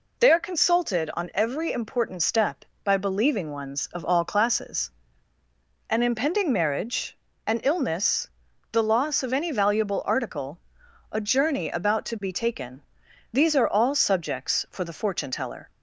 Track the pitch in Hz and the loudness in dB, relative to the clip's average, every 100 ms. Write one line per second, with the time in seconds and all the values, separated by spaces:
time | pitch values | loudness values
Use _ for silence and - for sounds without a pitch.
0 | _ _ 254 330 349 349 - 359 - 180 | _ _ 6 6 2 -2 2 2 2 -2
1 | 156 - 175 - 226 269 330 247 214 247 | -2 -4 -4 0 0 0 -4 -4 -2 -2
2 | 226 185 - 226 185 - - _ - 196 | -2 -2 -2 2 0 -2 -20 _ 0 0
3 | 196 190 262 233 156 143 139 139 - 175 | 0 2 2 0 -4 -6 -6 -8 -8 -6
4 | 165 175 165 202 233 - - - - _ | 2 2 2 0 0 -2 -6 -8 -8 _
5 | _ _ _ _ _ _ _ _ - 233 | _ _ _ _ _ _ _ _ -2 0
6 | 240 220 269 381 370 214 156 143 226 - | 2 0 0 0 2 2 2 0 -4 -6
7 | - _ _ _ - 226 262 359 208 170 | -8 _ _ _ -4 0 0 0 0 0
8 | - - - _ _ _ _ 226 214 226 | -2 -4 -8 _ _ _ _ 0 2 2
9 | 302 - 247 262 349 226 202 214 202 196 | 2 -2 -2 -2 -2 2 2 2 0 -2
10 | - 240 220 151 135 170 _ _ - - | 0 0 -2 -4 -6 -8 _ _ -20 -20
11 | _ 220 208 254 311 254 165 175 202 214 | _ -4 0 0 2 0 -2 -2 0 0
12 | - 220 190 180 233 - 123 131 _ _ | -2 -4 -4 -2 -2 -2 -10 -10 _ _
13 | _ - _ 247 320 277 233 208 247 285 | _ -20 _ 2 4 4 4 4 2 2
14 | - 185 156 131 - - - - 170 - | 2 0 0 -6 -2 -4 -4 -6 -6 -2
15 | 208 - 139 123 127 117 - _ | -2 -2 -6 -4 -6 -8 -14 _